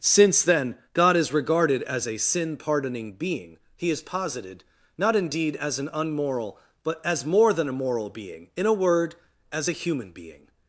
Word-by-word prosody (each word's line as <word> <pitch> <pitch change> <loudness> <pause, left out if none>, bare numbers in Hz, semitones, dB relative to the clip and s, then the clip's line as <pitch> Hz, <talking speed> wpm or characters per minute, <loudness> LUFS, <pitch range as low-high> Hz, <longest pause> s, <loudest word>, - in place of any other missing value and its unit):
Since, 205 -2 +8
then, 150 -9 +2 0.2
God 175 +1 +6
is 160 -7 +2
regarded 155 -2 +2
as 125 -2 -3
a 110 - -5
sin 155 +8 0
pardoning 130 -8 -3
being, 90 - -6 0.2
he 170 -1 -2
is 155 - -3
posited, 95 - -7 0.3
not 215 +6 +2
indeed 160 -5 -1
as 145 -2 -3
an 140 +3 -6
unmoral, 145 -8 -3 0.3
but 160 0 -4
as 170 -3 0
more 210 +8 +5
than 165 -6 -1
a - - -5
moral 125 -5 -3
being 95 -5 -14
in 185 - -1
a 220 - +5
word, 170 -4 +2 0.4
as 155 +3 -2
a 175 - +1
human 140 - -5
being. 85 -1 -19
150 Hz, 180 wpm, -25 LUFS, 125-170 Hz, 0.4 s, Since